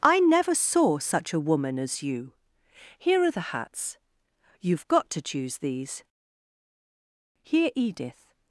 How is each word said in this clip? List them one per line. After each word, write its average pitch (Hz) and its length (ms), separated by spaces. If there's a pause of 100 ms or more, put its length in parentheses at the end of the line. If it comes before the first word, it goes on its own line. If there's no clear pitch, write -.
'I 339 180
never 349 340
saw 247 420
such - 340
a 165 80
woman 143 380
as 131 240
you! 131 320 (640)
Here 359 260
are 339 80
the 175 220
hats. - 460 (600)
You've 175 280
got - 240
to 156 100
choose 131 380
these.' 135 440 (1400)
Here 320 320
Edith 202 580 (160)